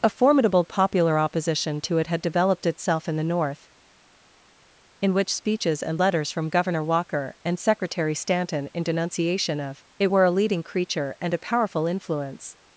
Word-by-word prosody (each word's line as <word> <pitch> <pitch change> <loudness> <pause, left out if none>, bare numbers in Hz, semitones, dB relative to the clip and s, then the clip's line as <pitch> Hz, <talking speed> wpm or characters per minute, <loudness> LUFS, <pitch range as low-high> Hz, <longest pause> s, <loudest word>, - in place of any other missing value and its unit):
A 225 - +6
formidable 225 - +5
popular 175 -4 +2
opposition 155 -1 -1
to 165 +1 0
it 160 - -1
had 170 0 -3
developed 180 +2 +1
itself 165 0 -1
in 160 -1 -2
the 155 - -1
North, 160 -3 -2 1.3
in 195 -1 +2
which 195 -1 +2
speeches 185 -8 -1
and 160 +2 -4
letters 170 -5 +2
from 160 -2 -4
Governor 175 -3 +1
Walker 165 -4 -2
and 175 +1 -2
Secretary 180 -7 0
Stanton 170 -3 -2
in 170 - -2
denunciation 170 0 -1
of 140 -1 -8 0.2
it 195 -1 +2
were 190 0 +5
a 180 - +6
leading 195 -1 +1
creature 165 -6 -3
and 175 - -2
a 170 - +1
powerful 205 -5 -1
influence. 160 -6 -5
170 Hz, 165 wpm, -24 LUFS, 160-185 Hz, 1.3 s, A